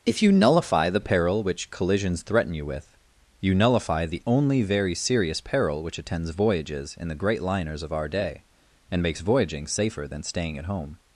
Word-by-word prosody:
If 235 -2 +1
you 205 - +8
nullify 175 - +6
the 105 - +1
peril 95 0 +1
which 90 -3 -3
collisions 95 -2 -1
threaten 105 -6 +1
you 75 -2 -7
with, 75 - -10 0.4
you 95 0 +2
nullify 95 -6 +3
the 85 +2 -7
only 135 +1 +3
very 100 -3 0
serious 90 -2 +1
peril 75 +2 -1
which 85 - -7
attends 85 -1 -6
voyages 80 -7 -1
in 85 - -7
the 80 -2 -8
great 110 +3 0
liners 90 -5 -3
of - - -8
our 75 -1 -3
day, - - -4 0.5
and 90 -1 -1
makes 80 -3 -2
voyaging 75 -1 +1
safer 105 -6 -2
than 75 +2 -10
staying 80 -4 -5
at 70 - -11
home. 85 -7 -7
90 Hz, 190 wpm, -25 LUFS, 80-105 Hz, 0.5 s, you